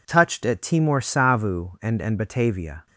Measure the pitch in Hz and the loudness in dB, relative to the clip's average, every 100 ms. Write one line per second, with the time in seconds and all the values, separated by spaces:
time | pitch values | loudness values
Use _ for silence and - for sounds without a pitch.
0 | - 170 170 - 117 113 - 165 156 139 | 2 4 4 0 -2 -2 0 2 2 0
1 | - 143 131 123 107 87 90 90 110 113 | 0 2 2 2 0 -2 -6 -6 -4 -2
2 | 110 104 107 127 120 95 80 73 _ | -2 -2 -4 0 -2 -2 -8 -12 _